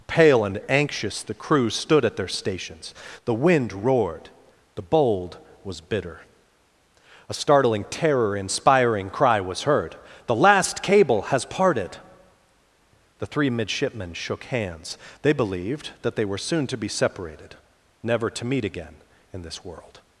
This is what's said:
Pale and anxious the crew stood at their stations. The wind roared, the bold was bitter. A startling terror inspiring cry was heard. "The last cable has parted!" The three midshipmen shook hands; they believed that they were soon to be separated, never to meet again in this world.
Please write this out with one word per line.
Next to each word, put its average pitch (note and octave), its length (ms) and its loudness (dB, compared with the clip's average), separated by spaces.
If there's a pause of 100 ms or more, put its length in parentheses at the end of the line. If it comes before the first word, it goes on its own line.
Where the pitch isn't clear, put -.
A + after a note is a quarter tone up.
Pale D3 380 6
and G2 220 -6
anxious C3+ 560 -2
the A2 100 -10
crew C3 360 0
stood C#3+ 360 2
at G#2+ 100 0
their F#2+ 120 -4
stations. - 680 -10 (320)
The B2 80 0
wind C3 380 2
roared, G2+ 580 -2 (460)
the - 60 -10
bold G2+ 560 0 (260)
was F#2 180 -10
bitter. F2+ 400 -6 (1080)
A - 40 -8
startling B2 560 4
terror B2+ 460 2
inspiring G#2+ 760 2
cry A#2 300 4
was F#2 240 -6
heard. A#2 320 0 (300)
"The A#2+ 100 0
last G3 480 4
cable D3 400 4
has C3 220 -2
parted!" C3+ 520 -2 (1200)
The G#2+ 60 -8
three C#3+ 240 -2
midshipmen A2+ 640 -4
shook - 320 -8
hands; F2+ 520 -6 (240)
they D3 120 2
believed G#2+ 580 -4 (100)
that A#2 140 -4
they A2+ 100 -2
were G2 140 -6
soon D#3 280 -2
to C3 100 -8
be G#2+ 100 -6
separated, - 680 -6 (480)
never A2+ 280 0
to - 140 -10
meet B2 200 -2
again D#2 320 -10 (340)
in F#2 120 -12
this D#2+ 200 -14
world. - 380 -18 (180)